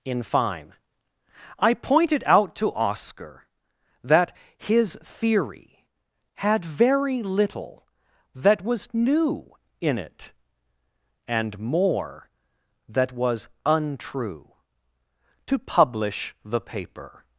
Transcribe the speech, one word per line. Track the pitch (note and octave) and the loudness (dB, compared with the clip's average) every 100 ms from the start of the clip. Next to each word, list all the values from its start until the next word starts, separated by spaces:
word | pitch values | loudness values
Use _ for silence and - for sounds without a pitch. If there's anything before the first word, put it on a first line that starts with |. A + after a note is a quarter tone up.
In | C3+ B2 | -4 -6
fine, | A2+ C3+ A2+ E2+ D2 - _ _ _ _ _ - - - | 0 0 0 -4 -10 -20 _ _ _ _ _ -20 -20 0
I | G#3+ | 0
pointed | A#3+ - C#4+ E4+ D4+ | 0 2 2 4 0
out | - F3+ F#3+ | 6 4 4
to | - G#3+ | -2 -2
Oscar | G#2+ A2 G#2 - - D#2 C2+ _ _ _ _ _ _ | 0 -2 -2 -10 -12 -16 -16 _ _ _ _ _ _
that | B2 D#3 F3 - - _ | 2 4 4 -6 -20 _
his | - A3+ G#3 - | 0 2 2 -6
theory | - - A3+ A3 A#2+ - - _ _ _ _ _ _ | -16 -4 0 0 0 -8 -20 _ _ _ _ _ _
had | - G3+ G#3+ | -4 0 0
very | E3+ D3 A#3+ C#4 C#4 B3+ | -2 2 4 4 0 -4
little | G3 F#3+ G#3 - - - _ _ _ _ _ | -2 0 0 -2 -10 -14 _ _ _ _ _
that | C3 E3 G#3+ | 2 2 2
was | F#3+ A#3+ - | 0 -4 -2
new | A3+ A#3 D4+ D#4+ G#2 - - _ _ | 0 2 2 0 -2 -8 -20 _ _
in | E3 A#2+ | -2 -2
it, | D#2+ - - _ _ _ _ _ _ _ _ _ - | -6 -14 -20 _ _ _ _ _ _ _ _ _ -4
and | A2+ A2 G2 | -4 -4 -6
more | A2+ D#3+ F#3+ A2+ D2+ D2 - _ _ _ _ _ - | -4 0 0 0 -4 -14 -20 _ _ _ _ _ -4
that | A2+ C3 | -2 -2
was | B2 B2 A#2 - _ D3 | 0 -2 -2 -8 _ 0
untrue, | D#3 D3+ C#3 - C#3 A2+ D#2 - _ _ _ _ _ _ _ _ _ - | 0 0 -8 -8 -6 -6 -8 -16 _ _ _ _ _ _ _ _ _ -6
to | C4+ | -6
publish | - - D3 A#2 G#2 - - _ G#2+ | 0 4 4 4 -4 -6 -12 _ -6
the | A2+ | -6
paper. | - G#2+ F2 - C#2 - _ | -4 -10 -10 -14 -16 -18 _